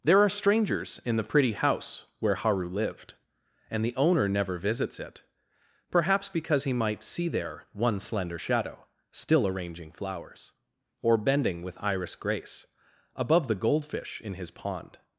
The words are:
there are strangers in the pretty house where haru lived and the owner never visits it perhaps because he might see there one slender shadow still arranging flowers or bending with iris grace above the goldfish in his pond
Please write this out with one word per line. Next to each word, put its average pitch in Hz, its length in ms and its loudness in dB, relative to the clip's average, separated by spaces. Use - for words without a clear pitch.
there 180 160 8
are 208 100 6
strangers 196 760 0
in 113 120 2
the 110 140 -2
pretty 135 200 6
house - 540 -2
where 104 140 2
haru 95 340 0
lived 92 460 -4
and 110 160 0
the 120 100 -2
owner 143 320 2
never 98 300 0
visits 107 420 -2
it 78 220 -12
perhaps 180 360 0
because 151 360 0
he 139 100 0
might 110 300 0
see - 240 -4
there 85 460 -4
one 107 260 0
slender 90 400 -4
shadow 117 480 -4
still 143 340 2
arranging 87 460 -4
flowers 92 640 -10
or 117 160 6
bending 107 440 0
with 90 220 -8
iris 95 320 -2
grace - 500 -6
above 135 340 2
the 101 140 0
goldfish 135 600 -2
in 98 140 -6
his 87 140 -8
pond 90 500 -8